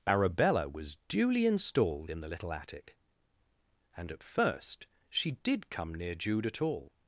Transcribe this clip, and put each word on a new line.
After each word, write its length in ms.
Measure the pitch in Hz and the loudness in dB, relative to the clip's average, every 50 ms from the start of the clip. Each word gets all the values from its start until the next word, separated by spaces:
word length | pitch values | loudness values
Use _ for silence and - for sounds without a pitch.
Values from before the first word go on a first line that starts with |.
| _ | _
Arabella 600 | 98 98 101 98 92 85 - 147 190 160 92 76 | 2 4 4 4 2 4 4 4 4 4 2 0
was 300 | 71 71 78 78 73 - _ _ | -2 -6 -8 -8 -10 -10 _ _
duly 380 | _ 156 202 233 247 247 247 226 | _ 0 2 2 4 4 4 4
installed 640 | 226 214 196 - - - 139 110 85 76 73 80 82 | 4 2 2 0 0 4 4 4 4 2 -4 -6 -6
in 120 | 82 82 | -8 -6
the 80 | 78 78 | -6 -6
little 240 | 82 80 - 85 | -8 -6 -6 -6
attic, 440 | 80 76 76 - - 73 _ - _ _ _ _ _ _ _ _ _ _ _ _ _ _ _ _ _ _ _ _ _ | -6 -6 -8 -12 -14 -16 _ -18 _ _ _ _ _ _ _ _ _ _ _ _ _ _ _ _ _ _ _ _ _
and 140 | - 87 78 | -10 -8 -8
at 120 | 78 - | -8 -12
first 640 | - - - - 240 143 73 - - - - _ - _ _ _ _ _ | -12 -4 0 2 2 2 2 -2 -8 -12 -12 _ -14 _ _ _ _ _
she 240 | - - - 165 131 - | -4 -2 -2 -2 -4 -2
did 260 | _ 247 277 208 - _ | _ 0 0 0 -2 _
come 240 | - - 82 82 | -6 -6 -4 -4
near 220 | 82 82 87 87 87 | -4 -4 -4 -4 -4
Jude 320 | 85 - 107 107 110 110 | -4 -2 0 0 2 0
at 140 | 113 - - | -2 -2 0
all. 320 | 156 160 135 82 67 - _ _ _ | 0 0 0 -2 -8 -14 _ _ _